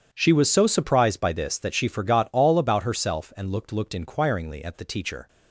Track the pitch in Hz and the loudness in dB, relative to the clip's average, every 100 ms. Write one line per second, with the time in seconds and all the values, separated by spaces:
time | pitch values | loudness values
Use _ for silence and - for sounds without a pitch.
0 | _ - - 156 139 - 220 - - 131 | _ -2 4 4 4 4 4 2 2 4
1 | 117 98 92 82 71 - 98 - 120 - | 4 2 -2 -2 -4 -4 -4 -2 -2 -4
2 | 101 117 110 123 147 165 123 104 104 110 | 0 0 2 2 4 4 2 0 -2 -4
3 | 104 80 - - 95 101 - 107 104 92 | -2 -4 -8 -10 -6 -6 -4 -6 -4 -6
4 | 82 - 151 101 80 76 80 - - 107 | -6 -2 -2 -2 -6 -10 -12 -12 -10 -8
5 | 87 64 - _ _ | -8 -10 -16 _ _